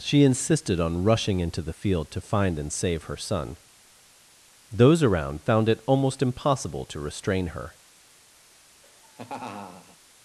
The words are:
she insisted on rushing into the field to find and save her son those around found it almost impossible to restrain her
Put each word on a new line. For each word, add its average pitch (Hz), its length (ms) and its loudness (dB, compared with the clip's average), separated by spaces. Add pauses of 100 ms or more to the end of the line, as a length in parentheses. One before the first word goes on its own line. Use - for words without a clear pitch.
she 143 220 4
insisted 127 560 2
on 85 240 0
rushing 104 360 2
into 85 220 -2
the 78 160 -8
field 87 340 -2
to - 100 -8
find 98 360 0
and 73 160 -6
save 82 300 -2
her 71 140 -10
son 76 420 -6 (1120)
those 139 320 6
around 80 400 0
found 110 260 2
it 110 160 0
almost 135 360 0
impossible 123 680 -4
to - 120 -12
restrain 90 480 -4
her 65 280 -12 (2500)